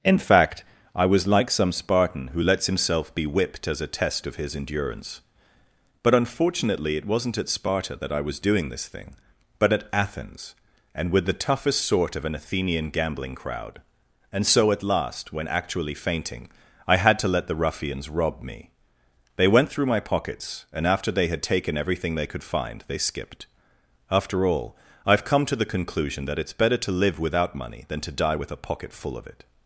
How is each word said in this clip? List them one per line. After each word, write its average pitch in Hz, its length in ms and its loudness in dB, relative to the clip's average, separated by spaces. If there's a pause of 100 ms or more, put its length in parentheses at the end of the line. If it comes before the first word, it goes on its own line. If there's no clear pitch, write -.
In 95 140 4
fact, - 460 4 (320)
I 90 100 4
was 92 220 4
like 98 240 4
some 92 200 2
Spartan 87 640 0
who 82 80 -2
lets 90 280 2
himself 87 460 -2
be 78 120 -2
whipped 87 420 -2
as 78 140 -2
a 76 60 -4
test - 380 -4
of 69 100 -8
his 71 200 -6
endurance: 69 640 -6 (800)
but 117 120 6
unfortunately 117 840 0
it 76 80 -4
wasn't 117 340 -2
at 92 120 -4
Sparta - 480 -4
that 69 140 -6
I 73 100 -2
was 73 180 -4
doing 95 300 2
this 58 180 -10
thing, - 300 -16 (420)
but 104 140 4
at 104 200 -2
Athens, 95 600 -4 (400)
and 85 160 -2
with 90 140 4
the 92 80 0
toughest - 520 -2
sort 87 300 2
of 73 100 -6
an 78 120 -4
Athenian 82 540 -2
gambling 67 440 -4
crowd; 58 460 -10 (500)
and 101 160 0
so 107 240 6
at 101 140 0
last, 85 480 -2
when 78 160 -6
actually 78 460 -4
fainting, 78 540 -6 (380)
I 92 80 6
had 104 240 6
to 101 100 0
let 90 200 2
the 80 80 -2
ruffians 76 520 -2
rob 78 320 -2
me. 58 300 -14 (640)
They 92 140 4
went 123 200 6
through 139 180 -2
my 117 120 2
pockets, - 720 -4
and 80 140 0
after 98 240 2
they 90 160 2
had 80 160 -2
taken 80 340 0
everything 82 380 -2
they 76 120 -2
could - 180 -10
find, 57 420 -6
they 69 120 -6
skipped. - 480 -8 (680)
After 95 340 2
all, 65 300 -2 (280)
I've 104 200 4
come 143 220 4
to 139 100 -2
the 110 80 0
conclusion 78 640 -4
that 73 120 -4
it's - 220 -6
better 117 160 4
to 92 240 -2
live 92 180 2
without 80 380 0
money 58 320 -10
than 76 140 -4
to 71 180 -8
die 78 160 2
with 76 160 -6
a - 120 -10
pocket - 300 -8
full 64 240 -8
of - 80 -12
it. - 200 -20 (220)